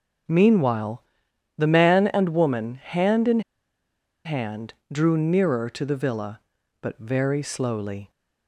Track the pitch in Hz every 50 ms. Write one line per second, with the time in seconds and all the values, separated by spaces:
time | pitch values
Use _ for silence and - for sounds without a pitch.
0 | _ _ _ _ _ - 160 175 196 226 226 196 139 123 117 107 107 104 113 -
1 | _ _ _ _ _ _ _ _ _ _ _ - 151 156 156 165 170 170 180 190
2 | 202 208 - 196 196 175 156 165 170 143 127 117 110 117 123 131 - - - 175
3 | 180 202 220 226 226 240 233 226 208 _ _ _ _ _ _ _ _ _ _ _
4 | _ _ _ _ _ 160 151 131 117 104 107 107 113 113 - _ _ _ 147 147
5 | 156 165 165 160 156 160 175 190 196 170 127 117 117 120 - - 147 135 147 131
6 | 143 135 117 107 104 104 110 _ _ _ _ _ _ _ _ _ - 120 - -
7 | 110 110 131 131 135 139 143 147 143 - - - 127 120 117 107 101 104 101 98
8 | 98 _ _ _ _ _ _ _ _